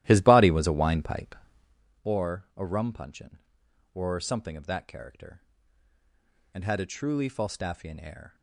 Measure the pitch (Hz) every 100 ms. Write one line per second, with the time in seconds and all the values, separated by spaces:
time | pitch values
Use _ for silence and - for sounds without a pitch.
0 | - 104 120 120 98 80 78 73 78 82
1 | - - - - - _ _ _ _ _
2 | 107 104 87 90 - - 95 101 117 110
3 | 69 - - - _ _ _ _ _ 92
4 | 90 90 - 110 95 78 73 92 - -
5 | - - 85 - _ _ _ _ _ _
6 | _ _ _ _ _ 98 95 104 185 -
7 | 143 143 135 - 104 - 90 87 82 78
8 | 78 71 - _